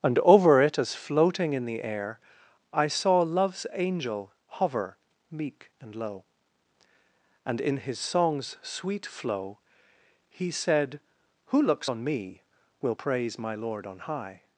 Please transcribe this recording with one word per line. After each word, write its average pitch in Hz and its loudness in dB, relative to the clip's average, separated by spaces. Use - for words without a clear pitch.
And 127 4
over 175 10
it, 147 4
as 123 -4
floating 160 0
in 127 -2
the 117 -6
air 107 -6
I 151 2
saw 180 2
Love's 185 -2
angel 131 -4
hover 120 -2
meek 151 -8
and 107 -16
low, 104 -8
And 117 -4
in 139 -2
his 127 -8
song's 160 -2
sweet 202 -8
flow. 98 -8
He 180 -8
said, 151 0
"Who 277 2
looks 170 0
on 117 -4
me 107 -6
Will 120 0
praise 123 -2
my 110 -6
Lord 107 -6
on 95 -12
high." 117 -10